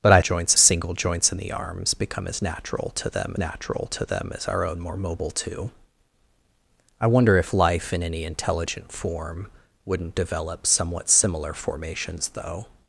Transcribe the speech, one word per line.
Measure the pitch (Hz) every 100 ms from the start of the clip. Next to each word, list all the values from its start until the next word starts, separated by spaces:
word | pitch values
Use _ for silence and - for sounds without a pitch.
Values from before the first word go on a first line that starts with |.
But | 104
I | 95
joints | - 87 85 -
single | - 85 85
joints | 85 90 85 -
in | 92
the | 95
arms | - 87 90 95
become | - 101 - 90
as | -
natural | 87 - - - -
to | - -
them | - - -
natural | 82 - - - -
to | -
them | - - 90
as | - -
our | 92 87
own | 85
more | 87 95
mobile | 92 82 78
two. | - - - - - _ _ _ _ _ _ _ _ _ _ _ _
"I | 113
wonder | 123 117 95
if | -
life | 98 87 87 -
in | 90
any | 85 80
intelligent | 80 80 - 82 85 - -
form | - 80 82 80 85 104 - _ _ -
wouldn't | 92 85
develop | - 85 82 80 82 -
somewhat | - 85 85 -
similar | - 101 82 73
formations, | - - 76 80 78 - 85 -
though. | - 85 85 113 _